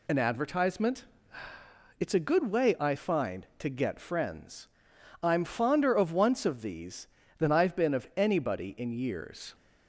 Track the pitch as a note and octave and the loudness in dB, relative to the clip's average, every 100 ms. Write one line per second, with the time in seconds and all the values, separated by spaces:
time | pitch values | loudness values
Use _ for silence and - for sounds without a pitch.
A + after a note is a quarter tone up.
0 | - C#3+ A#2+ A#2+ D3 F3+ F#3 - A3 C4 | 0 0 0 0 -4 0 0 2 -2 -2
1 | - _ _ - - - - - - _ | -12 _ _ -18 -16 -18 -20 -20 -20 _
2 | F3 F#3+ D3+ F4+ B3+ G#3+ B3+ F3+ D3 C#3 | 0 0 4 2 2 2 2 2 0 0
3 | - D#3+ A2 F#2 - _ D3+ C3 A#2+ - | 0 0 0 -4 -12 _ -6 0 -2 -2
4 | - E3+ A#2+ D#2+ - - - _ _ _ | -4 -2 -2 -6 -14 -18 -18 _ _ _
5 | - - E3+ E3+ E3+ - A#3 D4+ C#4 G#3+ | -20 -4 0 0 0 0 2 4 4 4
6 | F3 E3 A3 B3+ F#3 B2 A2 E2 F2 - | 2 4 2 2 -2 -2 -6 -8 -10 -12
7 | - _ _ _ D#3 D3+ F3+ F3 D#3+ C3+ | -16 _ _ _ 2 4 4 2 2 2
8 | - - G#3+ F#3+ A#2 F#2+ F#2+ - A#2+ A#2 | -2 0 2 2 0 -4 -6 -6 -6 -4
9 | B2+ F2+ - - - - _ _ | -4 -4 -8 -14 -16 -18 _ _